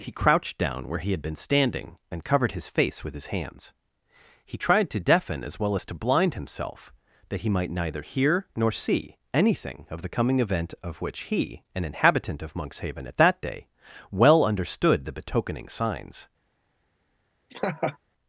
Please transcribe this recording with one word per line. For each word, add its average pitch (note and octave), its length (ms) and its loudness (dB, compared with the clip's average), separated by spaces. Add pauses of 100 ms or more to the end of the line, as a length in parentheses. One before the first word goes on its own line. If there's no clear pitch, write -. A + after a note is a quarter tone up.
He - 80 -10
crouched - 460 2
down C2 300 -2
where D#2+ 120 -2
he F#2 120 -2
had E2+ 100 0
been D#2 140 -4
standing C3 600 0 (120)
and E2+ 140 -6
covered C3 300 2
his F#2 160 -4
face - 340 0
with D2 100 -6
his - 140 -10
hands. - 460 -6 (720)
He - 120 -8
tried F#3+ 340 4
to G#2+ 80 -2
deafen F2+ 460 2
as - 160 -8
well G#2 160 2
as F#2+ 120 0
to - 80 -8
blind C3+ 400 2
himself, - 580 -8 (380)
that F#2+ 100 -2
he G#2+ 100 0
might F#2 220 2
neither D#2+ 300 -2
hear D3+ 520 0
nor A2+ 180 2
see - 440 -2 (180)
anything D#3 560 0
of F2 120 -6
the F#2 120 -6
coming B2+ 260 2
event F#2 420 0
of E2+ 200 -8
which - 200 -6
he, - 400 -4 (120)
an F#2 100 -2
inhabitant F2 580 0
of D#2 120 -8
Monkshaven C#2+ 540 -6
at - 100 -10
that F3 240 4
day, G1+ 260 -8 (420)
well C3 340 6
understood G2 600 2
the C#2+ 80 -8
betokening C2+ 580 -4
signs. C2+ 580 -6 (2000)